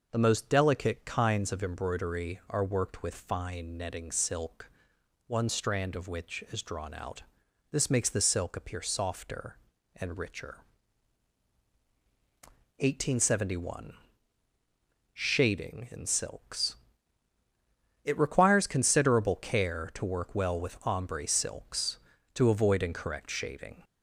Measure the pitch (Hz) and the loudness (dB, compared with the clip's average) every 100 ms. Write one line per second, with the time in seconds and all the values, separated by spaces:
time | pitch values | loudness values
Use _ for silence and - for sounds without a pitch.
0 | _ 113 113 110 - 139 151 131 117 101 | _ 4 4 4 4 6 6 4 0 -2
1 | - - 113 107 98 95 95 90 92 90 | -4 2 4 4 0 -2 -4 -2 -2 0
2 | 87 87 85 92 - 104 98 98 95 - | -2 -4 -4 -8 -4 -2 0 0 -2 -4
3 | 87 - - 92 90 87 82 85 85 85 | -8 -8 -6 -4 -4 -8 -8 -8 -8 -8
4 | 82 - - 87 82 _ - _ _ _ | -6 -4 -2 -2 -6 _ -20 _ _ _
5 | _ _ _ 117 117 - - 101 95 90 | _ _ _ 0 0 -2 -2 -2 -2 -6
6 | 90 85 - - - 107 - 82 76 78 | -6 -8 -8 -12 -8 -10 -8 -10 -8 -10
7 | - - - _ _ _ _ 147 - 127 | -12 -12 -18 _ _ _ _ -2 2 2
8 | - 107 - 107 87 - - 90 - - | 2 2 2 2 -2 -8 -10 -10 -6 -2
9 | 95 - - - - - _ _ _ - | -2 -4 -10 -10 -10 -18 _ _ _ -8
10 | 92 85 82 - - - _ _ _ _ | -8 -6 -8 -10 -14 -16 _ _ _ _
11 | _ _ _ _ _ _ _ _ _ _ | _ _ _ _ _ _ _ _ _ _
12 | _ _ _ _ - _ _ _ 135 139 | _ _ _ _ -20 _ _ _ -2 0
13 | - 123 - 110 98 90 87 - - - | -2 0 2 2 2 -2 -4 -10 -14 -18
14 | _ _ _ _ _ _ _ _ _ _ | _ _ _ _ _ _ _ _ _ _
15 | _ - - - 120 101 - - 120 - | _ -6 0 4 4 2 -6 -12 -12 -10
16 | 113 - - - _ - - - _ _ | -4 -2 -4 -12 _ -4 -4 -4 _ _
17 | _ _ _ _ _ _ _ _ _ _ | _ _ _ _ _ _ _ _ _ _
18 | 143 147 147 - 185 202 - 135 120 151 | -4 0 2 6 8 6 4 2 4 4
19 | 135 117 107 90 - 113 90 82 82 - | 6 4 4 -2 0 0 0 -2 -8 -6
20 | 95 90 87 101 92 85 90 - 120 95 | -4 -2 -2 0 0 0 -4 -4 -2 -2
21 | 92 78 80 - - - - - - - | -2 -6 0 0 0 -8 -8 -4 -4 -6
22 | _ _ _ - 123 107 107 98 90 85 | _ _ _ 4 4 6 4 4 0 -4
23 | - 73 - - - 69 - - - _ | -6 -6 -6 -6 -6 -8 -14 -16 -20 _